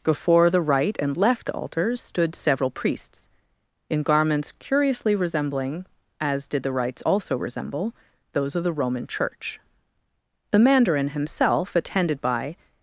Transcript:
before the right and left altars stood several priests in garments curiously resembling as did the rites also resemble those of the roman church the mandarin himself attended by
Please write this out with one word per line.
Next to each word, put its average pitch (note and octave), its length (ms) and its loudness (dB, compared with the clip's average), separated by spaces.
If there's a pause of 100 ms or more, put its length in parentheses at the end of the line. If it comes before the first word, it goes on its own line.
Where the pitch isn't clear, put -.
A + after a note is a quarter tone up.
before E3+ 460 4
the F3+ 120 2
right D3 360 2
and C#3+ 180 -2
left G#3+ 360 0
altars A3+ 500 -4
stood E3 340 -2
several C3+ 360 0
priests - 580 -6 (600)
in D3+ 120 0
garments D3+ 500 2
curiously C4+ 640 0
resembling D3 680 -2 (340)
as C#3+ 280 -2
did C#3 160 -2
the C#3 80 -2
rites B2+ 340 -4
also E3+ 320 0
resemble C#3 580 -6 (380)
those C#3 220 -2
of E3+ 80 0
the F3 100 -2
roman B2+ 340 -2
church - 520 -6 (920)
the G#3 80 4
mandarin G#3+ 500 4
himself D3+ 680 -2
attended E3+ 460 0
by B2+ 360 -2 (260)